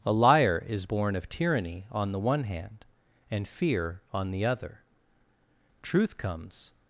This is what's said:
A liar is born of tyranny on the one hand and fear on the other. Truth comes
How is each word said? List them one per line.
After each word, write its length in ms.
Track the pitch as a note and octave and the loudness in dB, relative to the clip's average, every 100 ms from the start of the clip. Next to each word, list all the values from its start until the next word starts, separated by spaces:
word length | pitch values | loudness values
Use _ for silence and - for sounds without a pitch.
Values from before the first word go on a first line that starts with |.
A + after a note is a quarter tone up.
A 100 | - | 2
liar 520 | A2 A#2+ D#3 A#2 E2 F2+ | 6 8 8 6 2 -2
is 200 | G#2+ | -6
born 320 | F#2 G#2 G2+ F#2+ | -2 0 0 -2
of 120 | - | -4
tyranny 560 | - E3+ C#3+ F2 F2+ F#2+ | -2 0 0 -2 -8 -6
on 220 | G#2+ G2+ | -4 -2
the 80 | G2 | 0
one 240 | A2 D3 | 0 0
hand 420 | A2 F2 G2 A2 - _ _ _ _ | -2 -6 -8 -16 -20 _ _ _ _
and 160 | G#2+ G2+ | -6 -6
fear 540 | - F3 G#2 E2 F2 _ | -2 0 0 -2 -6 _
on 200 | G2 F#2+ | -6 -4
the 120 | F#2+ | -2
other. 400 | A2 B2+ D#2+ - _ _ _ _ _ _ _ _ _ _ | -2 -2 -8 -14 _ _ _ _ _ _ _ _ _ _
Truth 360 | - F3+ A3 - | 0 2 2 -2
comes 580 | G2 E2 F#2+ - - _ | -6 -6 -10 -12 -12 _